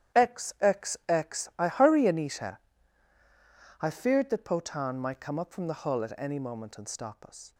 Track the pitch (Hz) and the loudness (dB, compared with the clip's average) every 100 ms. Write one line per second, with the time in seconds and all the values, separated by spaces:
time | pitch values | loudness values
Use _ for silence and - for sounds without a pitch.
0 | _ 233 240 - - - 202 196 - - | _ 4 4 0 -12 2 2 2 -6 -8
1 | - 165 156 - - - 170 - 285 311 | 0 0 0 -10 -12 -2 -2 6 6 8
2 | 226 165 147 - 104 101 _ _ _ _ | 4 2 -4 -6 -10 -10 _ _ _ _
3 | _ _ _ _ _ _ - - 156 - | _ _ _ _ _ _ -20 -6 -6 -2
4 | 247 269 269 220 - 170 170 151 135 131 | 2 2 2 -4 -2 -4 -2 -6 -4 -4
5 | 131 131 - 147 180 - 170 151 151 127 | -6 -6 -6 -6 -6 -6 -6 -4 -2 -2
6 | 110 - 143 143 127 117 110 - 101 - | -4 -6 -6 -6 -6 -10 -12 -14 -14 -10
7 | 113 - - - - | -12 -12 -20 -20 -20